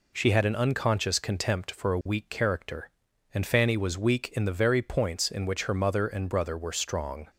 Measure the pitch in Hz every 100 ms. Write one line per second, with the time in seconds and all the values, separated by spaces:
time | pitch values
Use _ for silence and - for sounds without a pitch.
0 | _ - 117 107 107 113 127 127 120 98
1 | 98 - - 98 - 95 - - 101 90
2 | 95 107 - - 110 90 - 78 - _
3 | _ _ _ 101 98 120 117 113 95 87
4 | 113 123 - - 101 90 113 127 - -
5 | 101 85 - 107 95 95 - 95 98 101
6 | 101 101 92 95 85 80 82 - - 90
7 | 73 69 78